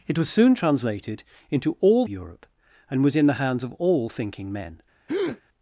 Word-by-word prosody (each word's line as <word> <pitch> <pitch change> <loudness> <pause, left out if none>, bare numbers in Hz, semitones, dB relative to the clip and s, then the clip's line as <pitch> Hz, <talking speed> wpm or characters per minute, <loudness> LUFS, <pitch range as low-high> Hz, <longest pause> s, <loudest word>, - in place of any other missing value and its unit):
It 160 - -3
was 165 - +2
soon 250 +4 +6
translated 120 - -2 0.3
into 150 +2 -2
all 225 +6 +5
Europe, 90 -2 -14 0.4
and 135 0 0
was 145 +2 +2
in 150 -1 +5
the 145 - +4
hands 130 -2 -2
of 125 - -8
all 175 -10 0
thinking 100 -5 -9
men. 85 -5 -11
135 Hz, 170 wpm, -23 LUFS, 105-160 Hz, 0.4 s, soon